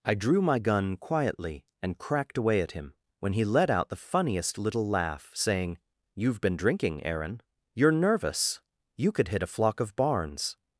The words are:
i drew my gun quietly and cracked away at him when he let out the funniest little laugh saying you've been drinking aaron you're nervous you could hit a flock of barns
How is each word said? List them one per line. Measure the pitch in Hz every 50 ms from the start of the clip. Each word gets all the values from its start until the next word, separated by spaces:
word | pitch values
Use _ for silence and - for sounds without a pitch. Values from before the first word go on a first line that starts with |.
| _
i | - 107
drew | 104 101 120 170 196
my | 190 165 135
gun | 120 101 110 107 101 98 95 95
quietly | - - - 160 156 143 110 - - 85 82 76 69 _ _ _ _
and | - 92 90 _
cracked | - - 147 147 139 _ - 135
away | 110 113 110 101
at | 85 -
him | - 82 73 69 - _ _ _ _ _
when | - 98 95
he | 110 110
let | 104 110 143 185 180
out | 117 90 - _
the | -
funniest | - - - - 185 185 143 98 90 - - -
little | - 104 107 107 117 107 104
laugh | 104 92 85 80 78 73 - - -
saying | - - 113 101 92 92 87 85 - _ _ _ _ _ _ _
you've | 98 107 127 120 101
been | - 98 90
drinking | 78 87 113 170 202 - 92 78 73 -
aaron | 78 82 78 78 80 113 117 _ _ _ _ _ _ _
you're | 113 135 156
nervous | 160 160 175 202 226 214 - 76 - - - - - - _ _ _ _ _ _ _
you | - 120 202
could | - - - -
hit | 107 92
a | 90
flock | - - - 110 110 107 -
of | 123 104 _
barns | - 131 151 139 98 80 76 73 71 - - - _ _ _ _